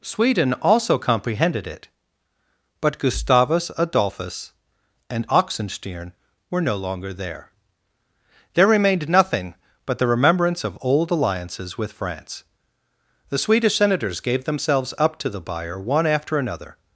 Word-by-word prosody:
Sweden 215 - +1
also 225 - +3
comprehended 115 -2 -1
it, - - -12 0.9
but - - +1
Gustavus 125 - +2
Adolphus 165 - -2 0.6
and 115 -1 -4
Oxenstiern 95 - -2 0.4
were 180 0 -1
no 160 -11 0
longer 95 0 -6
there; 90 -4 -10 1.0
there 180 - +8
remained 200 -6 +3
nothing 175 - +3 0.3
but - - -3
the 125 - +2
remembrance 170 +8 +3
of - - -5
old 145 +6 +1
alliances 95 - -3
with 110 -1 -5
France; 90 -7 -8 0.9
the 140 - -2
Swedish 220 +6 +3
senators 180 - +1
gave 130 +1 -2
themselves 145 -3 -1
up 155 +1 +1
to - - -3
the 100 - -8
buyer 85 +1 -7
one 145 +11 +1
after 150 0 0
another. 125 -6 -7
130 Hz, 125 wpm, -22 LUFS, -, 1.0 s, there